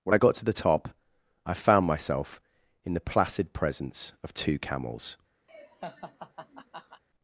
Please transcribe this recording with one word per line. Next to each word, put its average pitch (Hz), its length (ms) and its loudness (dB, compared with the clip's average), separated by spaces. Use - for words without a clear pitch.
When 92 120 4
I 104 40 6
got 120 220 6
to - 80 -8
the 110 100 0
top - 380 2
I 80 80 -4
found 98 320 6
myself 76 540 -2
in 87 100 -4
the 85 60 -2
placid - 540 -2
presence - 600 -4
of - 100 -14
two 76 240 0
camels. 62 600 -6